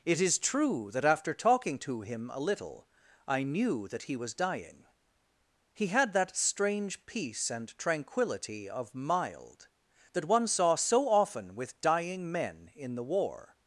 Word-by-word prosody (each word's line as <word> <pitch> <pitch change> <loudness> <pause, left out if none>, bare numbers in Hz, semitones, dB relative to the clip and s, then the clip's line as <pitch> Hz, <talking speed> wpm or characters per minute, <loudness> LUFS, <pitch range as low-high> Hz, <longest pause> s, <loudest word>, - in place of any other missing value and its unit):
It 170 0 +2
is 185 -2 +5
true 260 - +1
that 130 +4 -2
after 155 +1 +4
talking 245 - +3
to 130 -6 -6
him 115 +2 -8
a - - -7
little 200 +9 -4 0.4
I 135 0 +1
knew 145 - -1
that - - -7
he 140 - -5
was 120 -3 -5
dying. 185 +7 -4 0.9
He 210 -2 -1
had 255 +1 +4
that 185 -1 +1
strange 205 -1 +1
peace 135 - -3
and 115 -2 -8
tranquillity 150 - -2
of 120 +1 -8
mild 170 +8 -3 0.4
that 180 -2 -2
one 230 +5 +4
saw 175 -6 +5
so 235 - +4
often 195 - +2
with 125 +2 -9
dying 170 +2 +1
men 85 - -5
in 130 -4 -9
the 120 - -5
war. 180 +11 -3
165 Hz, 160 wpm, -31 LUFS, 125-200 Hz, 0.9 s, is